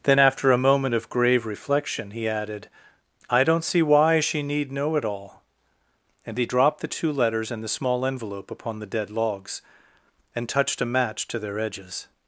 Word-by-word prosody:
Then 140 0 +5
after 135 0 +6
a 125 - +6
moment 135 -1 +3
of 115 0 -3
grave 125 -1 +3
reflection 110 0 -3
he 110 0 -3
added: 105 -1 -5 0.6
"I 120 +2 +5
don't 165 +3 +2
see 170 -2 +3
why 155 +1 +5
she 150 0 0
need 145 -1 -2
know 145 +3 -1
it 150 - +1
all," 100 -2 -7 0.8
and 115 0 -9
he 125 - +2
dropped 140 +6 +3
the 160 - -5
two 155 +1 -2
letters 115 -5 0
and 115 -2 -5
the 110 - -7
small 125 +2 0
envelope 110 -7 -5
upon 115 -2 -7
the 105 - -9
dead 105 +1 -4
logs 105 -3 -3 0.7
and 120 0 -4
touched 140 +3 0
a - - +2
match 120 -2 -1
to 115 - -4
their 105 -1 -5
edges. 95 -4 -6
125 Hz, 190 wpm, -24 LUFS, 110-140 Hz, 0.8 s, after